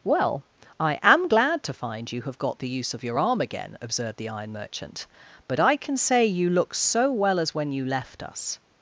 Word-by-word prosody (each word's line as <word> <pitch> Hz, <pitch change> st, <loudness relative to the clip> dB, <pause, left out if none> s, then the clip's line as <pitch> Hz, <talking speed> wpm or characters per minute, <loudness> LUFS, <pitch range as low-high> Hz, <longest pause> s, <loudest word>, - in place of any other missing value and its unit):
"Well, -, -, +1 dB, 0.4 s
I -, -, +1 dB
am 360 Hz, +2 st, +8 dB
glad 280 Hz, +5 st, +4 dB
to 140 Hz, -, -5 dB
find 115 Hz, -2 st, -8 dB
you 120 Hz, 0 st, -6 dB
have 135 Hz, -2 st, -9 dB
got -, -, -4 dB
the 130 Hz, -, -6 dB
use 125 Hz, -1 st, -4 dB
of 120 Hz, -, -11 dB
your 120 Hz, -1 st, -2 dB
arm 250 Hz, 0 st, +2 dB
again," -, -, -7 dB
observed 115 Hz, -2 st, -4 dB
the 110 Hz, 0 st, -7 dB
iron 105 Hz, 0 st, -9 dB
merchant; 105 Hz, -1 st, -10 dB, 0.4 s
"but 130 Hz, -, -2 dB
I 270 Hz, +3 st, +6 dB
can 280 Hz, -1 st, -4 dB
say 245 Hz, -1 st, +4 dB
you 180 Hz, -5 st, +1 dB
look 175 Hz, 0 st, +1 dB
so 250 Hz, +4 st, +3 dB
well 200 Hz, -6 st, +2 dB
as 160 Hz, -4 st, -1 dB
when 150 Hz, -2 st, -3 dB
you 135 Hz, -1 st, -3 dB
left 130 Hz, -2 st, -5 dB
us. -, -, -6 dB
135 Hz, 220 wpm, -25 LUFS, -, 0.4 s, am